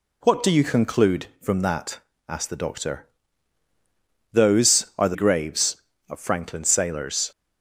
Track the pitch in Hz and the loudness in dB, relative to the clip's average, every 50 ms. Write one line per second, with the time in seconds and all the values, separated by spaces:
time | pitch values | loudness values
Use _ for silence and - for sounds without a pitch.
0 | _ _ _ _ - 240 226 - - 196 175 151 139 - - 120 110 - - - | _ _ _ _ 2 2 2 4 0 2 4 4 2 2 2 0 0 0 4 4
1 | 110 98 90 82 - - _ _ - - 98 92 92 95 85 78 - - - - | 4 4 4 -2 -6 -12 _ _ -4 -4 -2 0 0 -2 -2 -4 -6 -10 -14 -14
2 | _ _ _ _ _ - 78 80 - - - 73 87 - - - - 80 69 65 | _ _ _ _ _ -12 -10 -10 -8 -10 -8 -6 -6 -8 -8 -8 -8 -8 -8 -8
3 | - _ _ _ _ _ _ _ _ _ _ _ _ _ _ _ _ _ _ _ | -14 _ _ _ _ _ _ _ _ _ _ _ _ _ _ _ _ _ _ _
4 | _ _ _ _ _ _ - 113 110 104 101 110 120 113 - - - - _ - | _ _ _ _ _ _ 2 4 4 6 4 4 4 4 2 0 -2 -6 _ -2
5 | 101 95 90 87 101 104 92 82 78 78 78 - - - - _ _ _ _ _ | -2 0 0 2 2 2 2 2 -2 -6 -4 -4 -4 -4 -4 _ _ _ _ _
6 | _ _ 76 - - - 101 87 85 - - 82 78 - 120 101 90 85 80 76 | _ _ -18 -12 -4 -4 -4 -4 -4 -10 -12 -6 -2 -2 0 0 -2 -4 -4 -8
7 | 69 69 - - - - _ _ _ _ _ _ | -8 -8 -6 -6 -8 -8 _ _ _ _ _ _